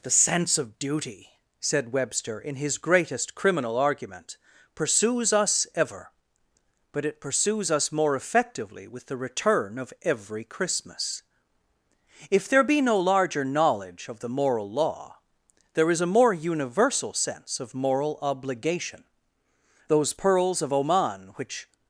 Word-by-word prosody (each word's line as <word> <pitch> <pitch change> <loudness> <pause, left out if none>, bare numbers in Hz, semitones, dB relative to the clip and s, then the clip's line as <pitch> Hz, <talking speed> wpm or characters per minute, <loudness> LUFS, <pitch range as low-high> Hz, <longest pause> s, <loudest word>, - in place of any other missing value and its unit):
"The 130 - -9
sense 175 +6 +6
of 120 -8 -7
duty," 145 +2 -6 0.2
said 115 - -1
Webster, 125 -4 -3
in 145 +3 -9
his 145 0 -2
greatest 160 -7 +1
criminal 125 -12 0
argument, 130 - -3 0.4
"pursues 220 +8 +3
us 210 - +4
ever." - - -3 0.8
But 145 0 -5
it 150 0 -6
pursues 200 +7 +1
us 145 -2 +2
more 155 -2 +1
effectively 240 - -2
with 125 +1 -15
the 135 - -8
return 130 - -1
of 130 -2 -9
every 110 0 -4
Christmas. 115 - -4 1.1
If 195 - +2
there 270 0 +7
be 295 +1 +3
no 230 -6 +3
larger 185 -6 +2
knowledge 115 - 0
of 120 -3 -12
the 120 - -8
moral 125 -6 -1
law - - -3 0.6
there 160 +1 +3
is 175 0 +1
a 175 +3 -1
more 240 -1 +7
universal 155 -7 0
sense - - -3
of - - -11
moral 135 +3 -1
obligation. 140 +3 -4 0.8
Those 150 -2 +3
pearls 185 -3 +2
of 145 -3 -4
Oman 140 - 0
which - - -9
150 Hz, 135 wpm, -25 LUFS, 130-180 Hz, 1.1 s, there